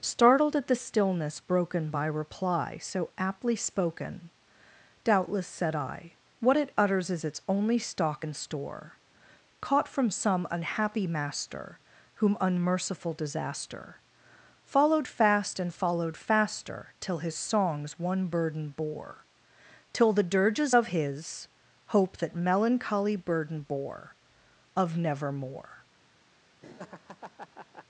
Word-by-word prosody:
Startled 275 Hz, +6 st, +6 dB
at 285 Hz, -4 st, +1 dB
the 255 Hz, -, +3 dB
stillness 190 Hz, -10 st, 0 dB
broken 175 Hz, -3 st, -1 dB
by 150 Hz, 0 st, -1 dB
reply 155 Hz, +2 st, -2 dB
so 185 Hz, -4 st, -4 dB
aptly 195 Hz, +6 st, -1 dB
spoken, 175 Hz, -2 st, -4 dB, 0.7 s
"Doubtless," 200 Hz, -3 st, +2 dB
said 160 Hz, -3 st, -3 dB
I, 150 Hz, +4 st, -6 dB, 0.2 s
"what 260 Hz, +4 st, +5 dB
it 290 Hz, -2 st, 0 dB
utters 195 Hz, -2 st, +3 dB
is 170 Hz, -3 st, -3 dB
its 155 Hz, -1 st, -5 dB
only 205 Hz, +5 st, +2 dB
stock 160 Hz, -8 st, -2 dB
and 155 Hz, -1 st, -6 dB
store, 145 Hz, 0 st, -8 dB, 0.6 s
Caught 280 Hz, +1 st, +2 dB
from 265 Hz, -4 st, +1 dB
some 185 Hz, -3 st, +1 dB
unhappy 210 Hz, +4 st, -1 dB
master 145 Hz, -3 st, -5 dB, 0.3 s
whom 205 Hz, -1 st, +3 dB
unmerciful 180 Hz, -1 st, 0 dB
Disaster 155 Hz, 0 st, -7 dB, 0.6 s
Followed 300 Hz, 0 st, +4 dB
fast 205 Hz, -4 st, +3 dB
and 175 Hz, -2 st, -3 dB
followed 170 Hz, -3 st, -1 dB
faster 215 Hz, -1 st, 0 dB
till 180 Hz, -4 st, -3 dB
his 160 Hz, 0 st, -5 dB
songs 155 Hz, -6 st, -1 dB
one 185 Hz, +2 st, -1 dB
burden 160 Hz, -2 st, -2 dB
bore 150 Hz, +1 st, -8 dB, 0.7 s
Till 230 Hz, -3 st, +5 dB
the 205 Hz, 0 st, +4 dB
dirges 210 Hz, +9 st, +3 dB
of 235 Hz, -1 st, +7 dB
his 155 Hz, -6 st, -4 dB, 0.4 s
Hope 195 Hz, -4 st, +3 dB
that 170 Hz, -1 st, -4 dB
melancholy 205 Hz, +3 st, +2 dB
burden 165 Hz, -4 st, -3 dB
bore 140 Hz, -1 st, -8 dB, 0.6 s
Of 180 Hz, -3 st, +1 dB
nevermore.'" 140 Hz, -5 st, -5 dB
180 Hz, 115 wpm, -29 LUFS, 160-210 Hz, 0.7 s, of